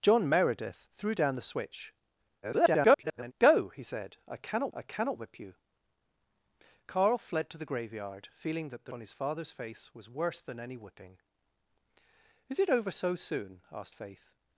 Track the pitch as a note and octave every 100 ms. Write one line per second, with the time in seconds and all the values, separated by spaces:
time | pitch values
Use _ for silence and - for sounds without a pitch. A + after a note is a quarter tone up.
0 | - A#3 D#3 E3 E3 A2+ A2 - _ -
1 | G#3 A3 C#3+ C3 - - - - - _
2 | _ _ _ _ G#2 G#3 F4 D#3 C#3+ C4+
3 | - - B2 - B3+ D4+ G2+ - B2 A#2+
4 | G2 - - - - A3+ C4+ - - -
5 | B3 A#2+ A2 - G2+ - _ _ _ _
6 | _ _ _ _ _ _ - _ - F#3+
7 | G3 A#3+ - E3 D#3+ D3+ D3+ C3 A2+ G#2+
8 | G2+ G2 - _ D#3+ D#3+ D3+ A#2+ - B2
9 | A2 - C#3 D#3 D3+ - A2+ G#2+ - -
10 | G#2 B2+ E3+ - - A#2 A#2+ B2+ G2+ -
11 | F#2 F#2 _ _ _ _ _ _ _ _
12 | _ _ _ _ _ C4+ F#4 B3 G3 -
13 | F3+ F3+ - D3 G2 F#2 _ G#2+ G2+ -
14 | G#2 F#2+ _ _ _